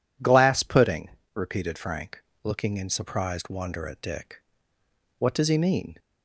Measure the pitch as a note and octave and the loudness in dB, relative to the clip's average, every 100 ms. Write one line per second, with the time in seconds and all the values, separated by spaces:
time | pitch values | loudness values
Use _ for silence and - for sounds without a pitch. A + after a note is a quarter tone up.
0 | _ _ B2+ B2+ C3+ C3 - C#3 A2 D#2+ | _ _ 6 8 6 2 4 6 6 2
1 | - - _ G#2+ F2+ G#2 E2+ D#2+ F#2 D#2+ | -10 -20 _ -8 -6 -4 -6 -6 -8 -8
2 | F2 - _ _ G#2+ G#2 G#2+ G2+ F#2+ - | -10 -18 _ _ -8 -4 -4 -4 -6 -6
3 | F#2+ G#2+ F#2 F2+ - F#2 F#2 E2+ D#2 D2+ | -4 -4 -4 -6 -8 -8 -6 -6 -8 -8
4 | - D2 - - _ _ _ _ _ _ | -8 -8 -12 -20 _ _ _ _ _ _
5 | _ _ A#2+ - D#3 D#3 F3 C#3 - E2+ | _ _ -2 0 0 2 2 0 -4 -16
6 | _ _ | _ _